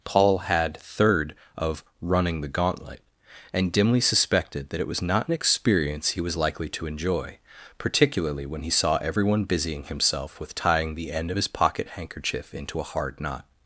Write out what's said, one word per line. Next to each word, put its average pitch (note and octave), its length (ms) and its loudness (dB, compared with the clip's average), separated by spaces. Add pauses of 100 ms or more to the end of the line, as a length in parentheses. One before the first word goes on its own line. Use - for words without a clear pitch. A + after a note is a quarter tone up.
Paul G2 360 4
had E2 400 0
third E2 560 0 (200)
of D#2+ 280 -4 (180)
"running E2+ 400 0
the D2 60 -6
gauntlet," - 540 -4 (520)
and F#2 180 2
dimly A2+ 300 4
suspected - 680 2
that E2 100 -6
it E2+ 80 -2
was - 140 -4
not F#2 280 0
an - 60 0
experience D2+ 800 2
he - 100 -4
was E2+ 160 -4
likely D#2 320 -2
to - 180 -8
enjoy, D2+ 520 -4 (420)
particularly D#2+ 680 2
when D2 160 -6
he D#2 80 -6
saw D#2 280 4
everyone G#2 460 2
busying D#2+ 420 -2
himself C#2+ 540 -2
with - 140 -10
tying D#2+ 400 2
the D#2 180 -8
end E2 200 -4
of F#2 40 -2
his G2 120 0
pocket - 420 0
handkerchief - 640 -8
into C#2+ 260 -6
a D2+ 60 -4
hard C#2 340 -4
knot. C#2+ 280 -6 (180)